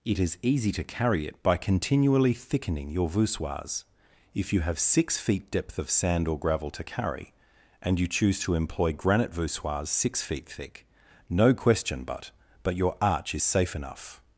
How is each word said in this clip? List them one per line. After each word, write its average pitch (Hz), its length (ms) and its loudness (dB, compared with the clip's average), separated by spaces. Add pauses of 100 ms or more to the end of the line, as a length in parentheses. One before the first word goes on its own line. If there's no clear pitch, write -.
It 107 140 0
is 90 240 0
easy 120 300 2
to 87 120 -4
carry 101 440 0
it - 160 -14
by 92 140 4
continually 135 760 4
thickening 78 560 -4
your 87 180 0
voussoirs: 82 760 -2 (500)
if - 180 -4
you 95 100 4
have 82 180 -2
six - 400 0
feet - 320 -2
depth - 260 -4
of 80 140 -6
sand 85 360 2
or 78 120 -2
gravel 78 320 -2
to - 120 -12
carry, 82 500 -6 (500)
and 92 160 2
you 90 80 2
choose 98 320 2
to 90 160 0
employ 82 380 0
granite 101 380 2
voussoirs 76 580 -4
six - 340 -2
feet - 260 -8
thick, - 380 -14 (420)
no 110 240 6
question 104 500 2
but 64 280 -8 (320)
but 90 120 0
your 90 240 0
arch 92 360 0
is 76 80 -2
safe - 340 0
enough. - 480 -10 (160)